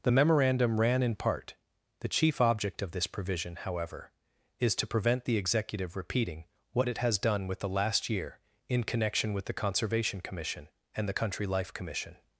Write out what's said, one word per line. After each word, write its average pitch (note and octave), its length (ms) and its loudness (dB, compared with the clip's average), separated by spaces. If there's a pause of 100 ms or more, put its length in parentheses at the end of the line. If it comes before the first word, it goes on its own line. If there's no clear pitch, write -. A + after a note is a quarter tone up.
The B2 80 4
memorandum C3 680 4
ran B2 240 4
in A#2 140 2
part: - 380 -2 (440)
"The - 100 -4
chief - 300 2
object A#2 420 2
of F2 120 -4
this F2+ 140 -2
provision, F2 500 -4
however, E2+ 540 -6 (480)
is A#2+ 180 2
to A2 100 -2
prevent A#2 380 0
the A#2 140 2
Executive F#2+ 580 -2
repeating F2+ 500 -4 (260)
what B2 160 2
it B2 120 -4
has A#2 180 2
done G2+ 300 0
with F#2 120 -4
the G2 100 -2
last G2 400 0
year F2+ 300 -2 (300)
in B2 140 0
connection G#2+ 500 -2
with G2+ 120 -4
the - 80 -4
Conservation G#2 680 -2
Commission D#2+ 480 -8 (260)
and G#2 140 -2
the F#2+ 40 -4
Country G#2 360 -2
Life F#2+ 240 -2
Commission. E2+ 460 -8 (220)